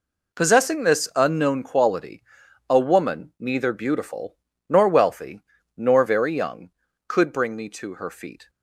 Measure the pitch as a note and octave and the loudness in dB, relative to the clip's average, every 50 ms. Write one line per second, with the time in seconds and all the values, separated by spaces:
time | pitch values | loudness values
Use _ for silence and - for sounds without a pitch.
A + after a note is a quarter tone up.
0 | _ _ _ _ _ _ _ - E3+ D#3+ G#3+ B3+ C4 - D#4+ D#4 A#3+ F3 D3+ D3 | _ _ _ _ _ _ _ -2 2 4 4 4 4 2 -6 -2 2 0 0 0
1 | - - _ C3+ C3 D3 D#3+ D#3+ D3+ C#3 C#3 C3+ B2 - - C#3 B2 A2+ F#2+ E2+ | -2 -4 _ 2 2 2 2 0 0 0 0 -2 -8 -4 0 2 2 2 0 -2
2 | D#2 - G#1 - _ _ _ _ _ _ _ _ _ _ C3 C3 B2+ C3+ E3+ F#3+ | -10 -14 -20 -20 _ _ _ _ _ _ _ _ _ _ 2 2 4 4 2 2
3 | E3 A2+ D#2+ D#2+ - - _ _ A2+ B2+ B2+ C3 B2+ B2+ A2+ G#2 G#2+ - - - | 2 0 -6 -6 -12 -20 _ _ -8 -6 -4 -2 -2 -4 -4 -4 -4 -4 -4 -4
4 | - - - - - - _ _ _ _ _ _ _ _ D3 F#3 G#3+ G3 E3+ C#3 | -6 -10 -12 -12 -12 -14 _ _ _ _ _ _ _ _ 2 2 4 4 4 4
5 | G#2+ F2+ - - D#2 C2 F2 G#2 _ _ _ _ _ _ _ - A2+ B2 B2+ C3 | 4 2 0 -6 -16 -16 -16 -20 _ _ _ _ _ _ _ -4 0 2 4 4
6 | B2+ A2 G#2+ G#2+ A#2+ D3+ E3 C3+ G2 C#2+ A#1 A1+ F2 - _ _ _ _ _ _ | 4 2 0 0 0 -2 -2 -4 -4 -6 -8 -14 -20 -20 _ _ _ _ _ _
7 | _ _ - F#3 E3+ D3 - C3+ B2 A2+ A2 A2 A2 G#2 - - - G2+ F#2 - | _ _ 0 0 0 0 0 -4 -4 -4 -4 -10 -12 -14 -14 -14 -14 -14 -12 -10
8 | F#2+ E2+ - - - - - - - _ _ _ | -12 -12 -12 -14 -18 -18 -18 -20 -20 _ _ _